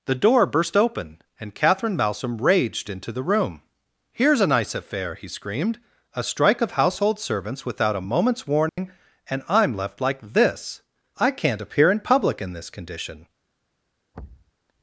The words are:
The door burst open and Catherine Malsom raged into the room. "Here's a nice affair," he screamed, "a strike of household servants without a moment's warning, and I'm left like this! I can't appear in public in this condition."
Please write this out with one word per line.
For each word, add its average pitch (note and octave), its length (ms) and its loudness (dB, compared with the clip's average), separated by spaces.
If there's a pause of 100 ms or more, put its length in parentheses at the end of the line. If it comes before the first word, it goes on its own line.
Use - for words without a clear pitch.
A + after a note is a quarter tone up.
The C3 100 0
door A3 300 4
burst D3+ 300 -2
open D3 460 0 (180)
and G#2 160 -8
Catherine F#3 420 2
Malsom A2+ 440 -2
raged C#3+ 480 0
into F#2+ 220 -6
the B2 120 -6
room. D3 380 -2 (500)
"Here's C4+ 300 2
a F#3+ 60 4
nice B2 260 0
affair," F#2 400 -6
he F2+ 140 -12
screamed, C3 520 -6 (360)
"a A#2+ 80 -4
strike E3 360 2
of - 120 0
household G3+ 480 0
servants G#2+ 480 -4
without A2 280 0
a F#2+ 120 -6
moment's E3 420 0
warning, D#3 440 -2 (380)
and C3+ 200 -4
I'm F#3 260 2
left G2 260 -6
like C3+ 200 -2
this! - 600 -2 (340)
I C4 160 2
can't A#2 280 -2
appear D3 300 4
in G#3+ 80 0
public A3+ 420 2
in F2+ 120 -6
this E2+ 180 -10
condition." E2 560 -12 (1600)